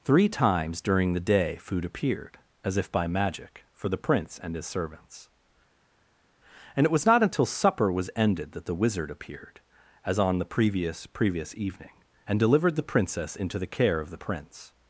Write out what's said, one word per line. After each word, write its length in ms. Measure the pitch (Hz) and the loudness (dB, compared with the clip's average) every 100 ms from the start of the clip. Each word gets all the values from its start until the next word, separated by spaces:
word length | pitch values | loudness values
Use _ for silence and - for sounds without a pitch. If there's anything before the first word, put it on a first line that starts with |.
Three 260 | - 147 208 | 6 4 4
times 520 | - 113 87 80 85 | 2 2 2 -2 -4
during 320 | - 95 90 | 2 2 2
the 60 | 87 | 0
day 380 | 90 101 80 82 | 2 2 2 -4
food 280 | - 92 | -4 -4
appeared, 540 | 85 - 139 107 - - _ _ | -4 -4 -2 -2 -8 -20 _ _
as 120 | 98 | -4
if 160 | 95 - | -2 -2
by 140 | 95 | -2
magic, 600 | 85 92 98 - - - _ | 0 0 -2 -2 -16 -20 _
for 160 | _ 98 | _ -4
the 120 | 92 | -4
prince 400 | - 127 73 - | 0 0 0 -10
and 140 | 87 | -8
his 100 | 82 | -8
servants. 640 | - 95 82 80 _ - - _ _ _ _ _ _ _ _ _ _ _ _ - - - | -6 -6 -6 -10 _ -20 -20 _ _ _ _ _ _ _ _ _ _ _ _ -20 -8 0
And 80 | |
it 60 | 151 | 2
was 140 | 156 | 4
not 160 | 220 233 | 4 4
until 240 | 214 - | 4 2
supper 460 | 123 - 101 - 104 | -2 2 0 2 0
was 180 | 90 92 | 0 -4
ended 380 | - 107 82 76 | 0 2 2 -4
that 120 | - | -10
the 120 | - 85 | -6 0
wizard 340 | 113 101 76 | 0 0 -6
appeared, 480 | 73 - 73 - - _ _ _ _ | -8 -12 -14 -16 -20 _ _ _ _
as 160 | - 95 | -4 0
on 180 | 95 90 | 2 0
the 60 | |
previous 600 | 87 - 110 98 82 80 | -2 2 2 2 -4 -6
previous 480 | - - 107 85 78 - | -14 0 0 0 -8 -6
evening, 480 | 101 - - _ _ _ - | -6 -6 -20 _ _ _ -4
and 100 | 107 | 2
delivered 380 | 113 147 170 151 | 4 4 4 0
the 60 | |
princess 520 | - 127 92 - 73 | 0 0 0 -4 -6
into 240 | - 92 98 | -6 -4 -4
the 80 | 92 | -6
care 320 | - 120 80 | 0 2 2
of 120 | 78 | -4
the 80 | 82 | -10
prince. 580 | - 87 - - - _ | -6 -6 -8 -20 -20 _